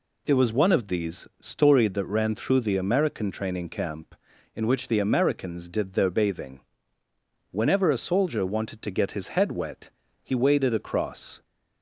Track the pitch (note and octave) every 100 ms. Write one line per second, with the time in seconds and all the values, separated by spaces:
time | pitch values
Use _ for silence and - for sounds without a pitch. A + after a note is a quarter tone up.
0 | _ _ - C3+ B2 A2+ F#3 D#3+ G2+ F2+
1 | E2 E2+ - _ - - D3 C#3 G#2+ G2
2 | F#2 G#2+ A2 A2 - C3 A2 F#2+ F#2+ B2
3 | D3+ - G#2 - F#2+ F2+ F2 - F2 D#2
4 | - - _ _ _ - A2 C3 - G#2+
5 | G2+ C#3 F3+ - F2+ E2+ E2+ G#2+ F#2+ F#2+
6 | F#2+ F#2+ G#2 E2+ C#2 C2+ _ _ _ _
7 | _ _ _ _ _ F#2+ A#2+ F#3+ F#3 C3
8 | - F#3 F#3 A#2 F#2 G#2+ A2 A2+ - F#2
9 | G2 G2 - - G3 F#2+ D#2 C2+ - _
10 | _ _ _ B2+ C3+ D3 C3 A2+ - G2
11 | D2+ - - - _ _ _ _